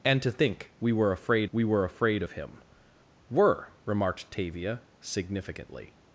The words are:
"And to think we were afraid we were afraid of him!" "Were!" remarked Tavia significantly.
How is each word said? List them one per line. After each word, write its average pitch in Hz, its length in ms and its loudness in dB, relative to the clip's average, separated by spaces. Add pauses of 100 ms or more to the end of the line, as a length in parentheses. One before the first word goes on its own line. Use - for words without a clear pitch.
"And 135 200 2
to 127 80 0
think 113 480 0
we 117 120 2
were 107 200 4
afraid 107 400 0
we 113 120 0
were 107 200 2
afraid 107 400 0
of 85 120 -6
him!" 76 300 -12 (680)
"Were!" 147 440 2 (120)
remarked 101 460 -2
Tavia 92 520 -6 (180)
significantly. 87 960 -8 (200)